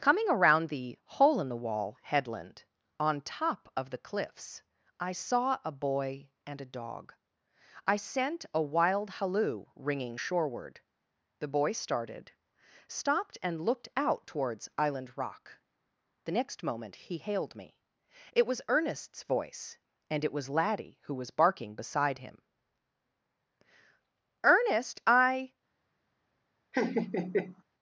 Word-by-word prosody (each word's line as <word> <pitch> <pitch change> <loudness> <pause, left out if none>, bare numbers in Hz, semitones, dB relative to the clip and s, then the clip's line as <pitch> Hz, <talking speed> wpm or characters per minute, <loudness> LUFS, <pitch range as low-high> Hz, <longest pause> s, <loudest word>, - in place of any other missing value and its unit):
Coming 335 +11 +6
around 165 - +7
the 125 -5 -7
"Hole 280 -1 +5
in 140 - -2
the 120 -1 -6
Wall" 105 -3 -3
headland, 130 -6 -2 0.4
on 150 -1 +2
top 320 - -3
of - - -4
the - - -7
cliffs, - - -7 0.4
I 180 +1 -2
saw 245 +8 +1
a 160 - -4
boy 135 0 -3 0.2
and 145 -1 -9
a 130 -2 -13
dog. 115 -2 -10 0.7
I 200 +1 +4
sent 265 +10 -2
a 160 - +3
wild 175 +7 +2
halloo 195 +2 0
ringing 135 -4 -4
shoreward. 155 -1 -3 0.6
The 150 - -4
boy 145 +3 +2
started, 230 - -4 0.6
stopped 295 +8 -1
and 170 -3 -3
looked 245 +5 -1
out 280 - +1
towards 130 -8 -4
Island 135 -4 -1
Rock. - - -8 0.7
The - - -4
next - - -2
moment 110 -4 -5
he 175 - -8
hailed 205 +3 -4
me. - - -17 0.5
It 480 0 +6
was 255 - -1
Ernest's 310 -1 0
voice, - - -3 0.3
and 150 0 0
it - - -1
was 140 -2 -5
Laddie 180 +8 0
who 145 - -6
was 130 +3 -7
barking 160 - +4
beside 140 +5 0
him. 130 - -16 2.0
"Ernest," 255 - +6
I 255 +2 +6
155 Hz, 125 wpm, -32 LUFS, -, 2.0 s, around